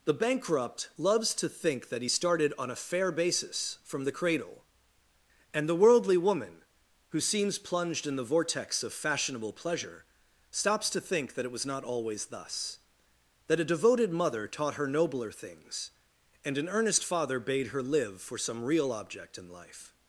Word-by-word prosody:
The 155 Hz, -, +3 dB
bankrupt 225 Hz, -, -1 dB
loves 215 Hz, +6 st, +3 dB
to 170 Hz, -, 0 dB
think 155 Hz, -6 st, -3 dB
that -, -, -4 dB
he 125 Hz, -, -4 dB
started 165 Hz, 0 st, +3 dB
on 125 Hz, -1 st, -4 dB
a 125 Hz, -, -7 dB
fair 180 Hz, +1 st, -1 dB
basis 170 Hz, +1 st, 0 dB
from 140 Hz, -4 st, -6 dB
the 140 Hz, -, 0 dB
cradle. 170 Hz, -3 st, -2 dB, 0.9 s
And 150 Hz, 0 st, -1 dB
the 170 Hz, -, +2 dB
worldly 215 Hz, -1 st, +8 dB
woman, 175 Hz, -, 0 dB, 0.5 s
who 155 Hz, -, -1 dB
seems 205 Hz, +3 st, +2 dB
plunged 175 Hz, -6 st, -2 dB
in 140 Hz, -2 st, -2 dB
the 130 Hz, -, -3 dB
vortex 160 Hz, +1 st, +1 dB
of -, -, -7 dB
fashionable 110 Hz, -5 st, -1 dB
pleasure, 170 Hz, +6 st, -6 dB, 0.4 s
stops 210 Hz, +1 st, +2 dB
to 190 Hz, -, -2 dB
think 160 Hz, -, -2 dB
that -, -, -3 dB
it 125 Hz, -, -6 dB
was 120 Hz, +2 st, -3 dB
not 135 Hz, 0 st, -5 dB
always 115 Hz, -4 st, -4 dB
thus, -, -, -6 dB, 0.7 s
that 160 Hz, +1 st, +3 dB
a -, -, +2 dB
devoted 225 Hz, +8 st, +4 dB
mother 160 Hz, -, -1 dB
taught 150 Hz, +3 st, -3 dB
her 145 Hz, -1 st, -2 dB
nobler 135 Hz, -7 st, 0 dB
things, -, -, -9 dB, 0.6 s
and 140 Hz, -1 st, -2 dB
an 150 Hz, +5 st, -2 dB
earnest 215 Hz, 0 st, +4 dB
father 150 Hz, -7 st, 0 dB
bade 135 Hz, +2 st, -1 dB
her 135 Hz, -1 st, -3 dB
live 110 Hz, -9 st, -1 dB
for -, -, -9 dB
some 115 Hz, 0 st, -3 dB
real 145 Hz, -1 st, +2 dB
object 105 Hz, -5 st, -10 dB
in 90 Hz, -1 st, -16 dB
life. 90 Hz, -1 st, -17 dB
155 Hz, 175 wpm, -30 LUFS, 130-175 Hz, 0.9 s, worldly